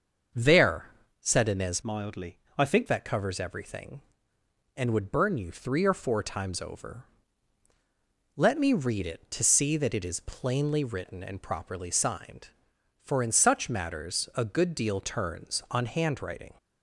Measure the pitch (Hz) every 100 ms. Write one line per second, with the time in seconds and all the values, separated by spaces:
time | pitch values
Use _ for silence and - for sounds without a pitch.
0 | _ _ _ 120 120 175 113 78 - -
1 | _ _ - 135 107 98 92 90 110 107
2 | 104 101 87 - _ - 139 180 - 110
3 | - 113 98 92 90 - - - - 143
4 | _ _ _ _ _ _ _ - 123 110
5 | 98 135 202 151 87 - 123 143 196 185
6 | - 107 - 104 98 90 82 87 - 117
7 | - _ _ _ _ _ _ _ _ _
8 | _ _ _ - 185 294 277 226 127 104
9 | 85 - _ - - - 143 156 131 110
10 | 90 87 - - 123 131 147 151 131 95
11 | 90 92 95 98 - 85 - 92 87 -
12 | 131 92 - - - _ _ _ _ _
13 | - 135 117 - 233 262 - 110 85 82
14 | 80 - - - 110 - 180 160 110 98
15 | - - 90 90 - - - 123 117 165
16 | 160 127 87 - - - _ _